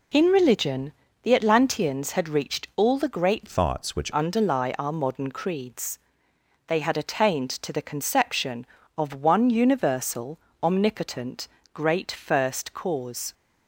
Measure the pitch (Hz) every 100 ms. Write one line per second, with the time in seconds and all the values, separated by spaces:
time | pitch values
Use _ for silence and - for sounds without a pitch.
0 | _ 285 339 392 339 208 151 131 139 _
1 | _ _ 226 247 214 220 262 - 165 135
2 | 143 - 160 147 - - - - 220 269
3 | 294 170 180 214 - - 90 - - -
4 | 73 151 160 220 202 135 127 - 143 160
5 | 135 131 135 - 196 156 127 - - -
6 | _ _ _ _ _ _ _ 160 151 156
7 | - - 220 156 127 - - 151 - 147
8 | - 269 - - 139 120 127 _ _ -
9 | 147 135 151 185 247 226 247 269 151 127
10 | - 120 120 160 _ _ 165 190 208 -
11 | - - 123 - - _ _ - 151 175
12 | - - - 151 131 - - - 190 147
13 | 123 120 - _ _ _